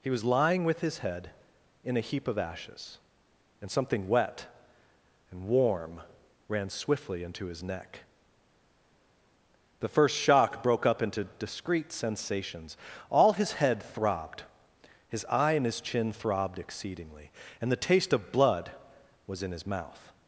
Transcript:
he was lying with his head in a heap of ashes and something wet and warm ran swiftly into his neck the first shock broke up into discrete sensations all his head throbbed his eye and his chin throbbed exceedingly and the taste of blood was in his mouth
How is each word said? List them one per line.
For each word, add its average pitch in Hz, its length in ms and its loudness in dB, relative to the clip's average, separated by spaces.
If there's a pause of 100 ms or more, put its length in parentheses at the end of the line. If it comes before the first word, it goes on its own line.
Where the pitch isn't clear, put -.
he - 80 -6
was 120 140 0
lying 151 420 4
with 160 160 0
his 160 180 -4
head 90 320 -4 (520)
in 127 120 -2
a 113 120 0
heap - 200 -4
of 110 100 -2
ashes - 600 -8 (640)
and 98 80 -10
something 117 380 0
wet 113 400 0 (840)
and 92 160 -10
warm 95 560 0 (460)
ran 101 220 -2
swiftly 98 540 -2
into 90 220 -8
his 85 180 -8
neck 92 380 -8 (1800)
the 110 80 -2
first - 280 4
shock 135 460 6
broke 120 220 2
up 120 160 4
into 104 240 -2
discrete - 680 -4
sensations 98 840 -6 (340)
all 190 240 6
his 185 200 0
head 123 300 2
throbbed 92 600 -2 (640)
his 110 220 -6
eye 147 240 4
and 143 120 2
his 113 140 -2
chin 113 320 -2
throbbed 95 480 -2
exceedingly 82 720 -12 (300)
and 117 100 0
the 123 60 4
taste - 360 4
of 107 200 0
blood 113 380 4 (560)
was 98 160 -6
in 92 80 -4
his 85 160 -10
mouth 92 440 -6 (160)